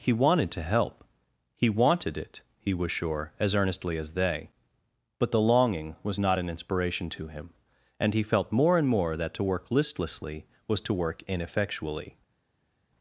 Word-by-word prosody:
He 125 - +3
wanted 145 +7 +4
to 85 - -4
help, - - 0 0.5
he 120 - +3
wanted 125 +11 +3
it, - - -9 0.2
he 100 - -2
was 90 -2 -2
sure, 80 -2 -3
as 105 -2 +2
earnestly 95 -4 0
as 80 0 -6
they; 90 -3 -1 0.7
but - - 0
the 110 - +5
longing 110 -9 +3
was 100 -1 0
not 95 -2 +3
an 90 -1 -3
inspiration 90 +1 -2
to 80 - -7
him, 75 +3 -12 0.5
and 105 - +1
he 110 -1 0
felt 110 -4 +2
more 155 +11 +5
and 150 -5 +3
more 85 -9 +2
that 80 0 -4
to 100 - -2
work 90 -1 -2
listlessly 90 - -1 0.2
was - - 0
to - - -2
work 85 -2 -3
ineffectually. 85 -4 -4
95 Hz, 170 wpm, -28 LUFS, 85-110 Hz, 0.7 s, the